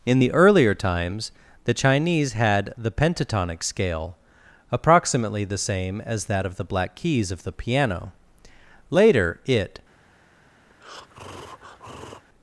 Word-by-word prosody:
In 125 Hz, +2 st, +3 dB
the 125 Hz, -1 st, +4 dB
earlier 175 Hz, -, +6 dB
times 90 Hz, +4 st, -4 dB, 0.3 s
the 120 Hz, -, +1 dB
Chinese 145 Hz, +1 st, +1 dB
had 105 Hz, -3 st, 0 dB
the 115 Hz, -1 st, -5 dB
pentatonic 110 Hz, -, -2 dB
scale, 90 Hz, -2 st, -5 dB, 0.5 s
approximately 120 Hz, -6 st, +3 dB
the 100 Hz, 0 st, -6 dB
same 95 Hz, +1 st, -4 dB
as 110 Hz, -4 st, -5 dB
that 95 Hz, -3 st, -3 dB
of 95 Hz, -1 st, -8 dB
the 100 Hz, -, -7 dB
black 90 Hz, 0 st, -5 dB
keys 125 Hz, -, -2 dB
of 90 Hz, -3 st, -10 dB
the -, -, -9 dB
piano. 120 Hz, -5 st, -2 dB, 0.8 s
Later 210 Hz, +5 st, +4 dB
it -, -, -1 dB
110 Hz, 115 wpm, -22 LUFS, 95-140 Hz, 0.8 s, earlier